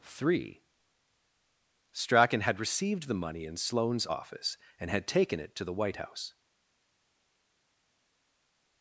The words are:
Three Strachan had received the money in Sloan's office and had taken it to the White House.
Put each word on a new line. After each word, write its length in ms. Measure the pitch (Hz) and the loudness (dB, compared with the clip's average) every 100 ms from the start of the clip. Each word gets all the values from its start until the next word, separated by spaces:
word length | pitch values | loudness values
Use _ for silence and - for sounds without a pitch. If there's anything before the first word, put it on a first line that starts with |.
Three 600 | - - 139 175 53 - _ _ _ _ _ _ _ _ _ _ _ _ _ | -14 -2 2 2 -2 -14 _ _ _ _ _ _ _ _ _ _ _ _ _
Strachan 480 | - - 120 120 117 | -8 4 8 8 6
had 180 | 101 101 | 0 0
received 480 | 110 - 196 202 143 | -2 0 0 -2 -2
the 60 | |
money 320 | 101 82 82 | -2 -2 -6
in 120 | 78 82 | -8 -6
Sloan's 500 | - 120 113 120 | -2 0 2 0
office 540 | - 73 - - - - - _ | 0 -4 -6 -8 -8 -8 -18 _
and 120 | 87 | -2
had 160 | 98 95 | -2 2
taken 340 | 180 190 82 | 2 2 -2
it 140 | 73 - | -6 -8
to 80 | |
the 80 | 90 | -6
White 240 | 92 104 - | -2 -2 -2
House. 380 | - - - _ _ _ _ _ _ _ _ _ _ _ _ _ _ _ _ _ _ _ _ _ _ _ _ _ | -10 -10 -12 _ _ _ _ _ _ _ _ _ _ _ _ _ _ _ _ _ _ _ _ _ _ _ _ _